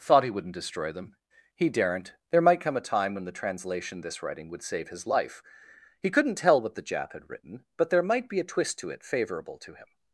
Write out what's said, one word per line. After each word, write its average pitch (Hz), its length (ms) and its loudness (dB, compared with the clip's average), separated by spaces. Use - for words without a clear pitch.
"Thought 143 220 6
he 127 80 -4
wouldn't 90 240 -6
destroy 80 360 -6
them. 90 240 -14
He 170 140 2
daren't. 95 460 0
There 170 100 6
might 175 180 8
come 147 160 -2
a 120 60 0
time 101 320 0
when 95 120 -8
the 90 60 -6
translation 92 680 -6
this 82 240 -10
writing 76 240 -8
would 82 160 -10
save 82 240 -6
his 90 180 -12
life. 117 380 -2
He 190 80 0
couldn't 277 260 2
tell 151 260 6
what 110 140 -6
the 90 80 -8
Jap 73 280 -4
had - 180 -16
written, - 360 -14
but 165 140 0
there 175 120 4
might 240 280 -2
be 196 100 0
a 170 60 -2
twist - 340 -2
to 82 120 -8
it - 120 -12
favorable 85 540 -4
to - 160 -18
him. - 140 -20